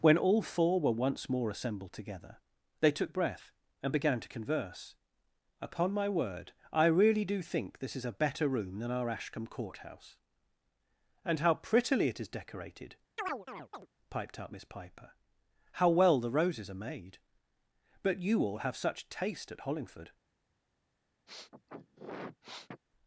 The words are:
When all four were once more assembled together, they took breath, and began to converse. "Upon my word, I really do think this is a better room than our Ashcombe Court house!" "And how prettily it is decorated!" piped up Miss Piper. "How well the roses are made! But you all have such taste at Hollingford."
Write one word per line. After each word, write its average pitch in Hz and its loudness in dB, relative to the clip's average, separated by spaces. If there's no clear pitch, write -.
When 156 10
all 196 4
four 175 2
were 139 4
once 120 -2
more 127 0
assembled 101 -6
together, 101 -12
they 160 6
took - -2
breath, 151 -2
and 135 0
began 143 2
to - -10
converse. 113 -4
"Upon 185 -2
my 202 0
word, 104 -2
I 156 6
really 208 6
do 190 -2
think 110 -4
this - -8
is 127 -4
a 120 -4
better 147 0
room 101 0
than 120 -4
our 123 -2
Ashcombe 113 -6
Court 104 -8
house!" - -16
"And 160 0
how 165 4
prettily 220 2
it 113 -2
is 110 -4
decorated!" 90 -10
piped - -6
up 104 -10
Miss 98 -14
Piper. - -16
"How 180 4
well 170 8
the 117 -2
roses 135 0
are 98 -8
made! 101 -10
But 190 0
you 185 2
all 104 0
have 131 -4
such - -4
taste - -6
at 87 -12
Hollingford." 127 -6